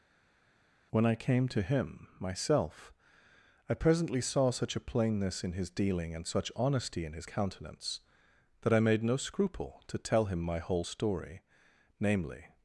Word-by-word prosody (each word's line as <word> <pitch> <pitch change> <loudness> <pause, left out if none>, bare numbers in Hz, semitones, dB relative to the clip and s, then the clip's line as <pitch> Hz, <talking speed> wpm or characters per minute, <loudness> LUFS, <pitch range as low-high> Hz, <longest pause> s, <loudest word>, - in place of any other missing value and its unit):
When 110 +1 +5
I 115 - +5
came 130 +2 +2
to 110 -5 0
him, 135 +2 -1
myself, 95 0 0 0.8
I 115 - +2
presently 160 -3 +3
saw 130 +1 +3
such 125 - -2
a - - -3
plainness 105 -6 0
in 90 - -3
his 90 -1 -4
dealing 90 -4 -1
and 80 - -9
such - - -1
honesty 120 -8 0
in 75 - -9
his 85 +1 -10
countenance 95 0 -4 0.6
that 115 - +3
I 110 - +8
made 110 0 +5
no 120 +3 +3
scruple 195 +9 -3
to - - -4
tell 110 -1 +3
him 95 -4 -3
my 85 0 -2
whole 85 0 -1
story, 90 -7 -3 0.6
namely. 100 -7 -1
110 Hz, 155 wpm, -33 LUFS, 90-125 Hz, 0.8 s, I